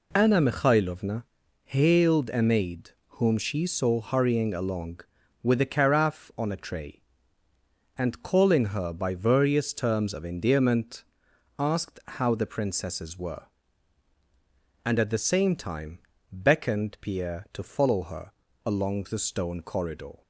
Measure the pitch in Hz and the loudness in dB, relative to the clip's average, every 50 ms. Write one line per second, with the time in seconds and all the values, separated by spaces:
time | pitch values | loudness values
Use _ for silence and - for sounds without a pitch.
0 | _ _ - 190 214 220 214 180 151 123 - - - 135 117 110 95 87 87 90 | _ _ 2 4 6 6 6 6 4 2 0 2 4 6 6 6 4 2 -4 -4
1 | - 98 104 120 - _ _ _ _ _ _ _ _ _ - 135 147 165 170 170 | -4 -6 -6 -6 -8 _ _ _ _ _ _ _ _ _ 0 2 4 4 4 4
2 | 170 165 160 151 131 120 - 120 113 113 113 107 95 87 87 85 - - _ _ | 4 4 2 2 0 0 0 0 2 2 2 2 0 -2 -6 -10 -14 -20 _ _
3 | _ _ - - 123 113 113 110 - - - 151 170 180 - - 135 120 117 117 | _ _ -4 0 2 2 2 0 -2 -4 -4 -4 -4 -2 -2 0 0 0 0 0
4 | 110 - - 131 127 123 120 113 110 110 98 85 95 95 92 87 82 82 85 87 | -2 -2 0 0 2 2 2 2 0 -2 -2 -2 -4 -2 -4 -4 -6 -8 -10 -12
5 | - _ _ _ _ _ _ _ - 117 127 120 135 - - 147 139 135 143 151 | -18 _ _ _ _ _ _ _ 0 0 2 2 0 -2 0 0 2 2 4 2
6 | 156 156 - - - - _ - 113 104 98 92 - - 92 82 76 73 - _ | 2 0 -2 -6 -20 -16 _ -6 -4 -4 -4 -6 -8 -10 -8 -8 -8 -10 -14 _
7 | _ _ _ _ _ _ _ _ _ _ _ _ _ _ _ _ _ _ _ - | _ _ _ _ _ _ _ _ _ _ _ _ _ _ _ _ _ _ _ -2
8 | 127 127 117 - - - - 185 196 196 175 139 117 101 98 104 90 85 85 85 | -2 -2 -2 -4 -6 0 4 4 6 6 4 4 2 0 -2 -2 -2 -4 -4 -4
9 | 95 92 92 90 92 117 127 135 143 143 143 147 143 - - - - 117 113 107 | -4 -4 -4 0 2 4 4 4 4 2 2 0 -2 -2 -6 -4 -2 0 0 0
10 | 107 98 95 80 82 85 87 87 87 117 135 139 131 123 120 117 113 - - - | 0 -2 -4 -6 -8 -6 -6 0 2 2 4 4 4 2 2 0 -2 -4 -14 -20
11 | _ _ _ _ _ _ _ _ _ _ _ - 143 147 160 170 - - _ - | _ _ _ _ _ _ _ _ _ _ _ -4 -2 -2 -2 -2 -4 -8 _ -20
12 | _ - - - 127 123 117 107 110 - - - 107 98 90 - - 92 - - | _ -18 -6 -2 0 0 0 0 -2 -4 -4 -4 -4 -4 -4 -4 -6 -6 -6 -6
13 | 85 82 85 90 90 85 76 - - _ _ _ _ _ _ _ _ _ _ _ | -8 -10 -10 -8 -8 -8 -8 -10 -14 _ _ _ _ _ _ _ _ _ _ _
14 | _ _ _ _ _ _ _ _ _ _ _ _ _ _ _ _ _ 117 117 117 | _ _ _ _ _ _ _ _ _ _ _ _ _ _ _ _ _ 0 0 2
15 | 110 104 113 107 - - 180 190 196 190 175 - - 92 82 78 78 78 87 - | 2 0 0 -2 0 0 2 2 2 2 0 -2 -4 -8 -6 -6 -8 -10 -12 -16
16 | _ _ _ _ _ _ - 95 95 139 151 - - - 107 104 107 104 - _ | _ _ _ _ _ _ -16 2 4 4 4 4 2 -2 -2 -2 -2 -4 -6 _
17 | - 107 95 92 90 87 85 85 - _ - - 92 - - - 143 131 113 95 | -8 -6 -4 -4 -4 -4 -6 -8 -12 _ -12 -12 -12 -10 -2 0 2 2 2 0
18 | 85 82 82 78 85 - _ _ _ _ _ _ _ 110 104 98 98 98 101 101 | -2 -6 -10 -12 -12 -16 _ _ _ _ _ _ _ -4 -2 0 -2 -2 -2 -4
19 | 95 - 117 107 - - - - 90 87 87 85 80 - - 98 87 82 78 69 | -6 -6 -6 -6 -6 -4 -4 -4 -4 -4 -6 -8 -10 -6 -4 -4 -4 -4 -6 -10
20 | 69 71 - _ _ | -12 -16 -16 _ _